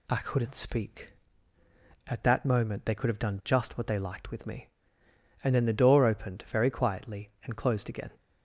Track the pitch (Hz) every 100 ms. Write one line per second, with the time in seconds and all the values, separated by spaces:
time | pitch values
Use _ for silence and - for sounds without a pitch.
0 | - 113 - 135 120 - - 120 101 -
1 | - _ _ _ _ _ _ _ _ -
2 | - 117 127 127 139 123 113 104 - 107
3 | 117 101 107 98 - 131 - - 113 104
4 | 98 92 - - - 127 - _ _ _
5 | _ _ _ _ 135 127 117 107 127 143
6 | 123 107 101 92 - 113 127 - 117 92
7 | - 101 104 _ - 107 131 107 - 120
8 | - - _ _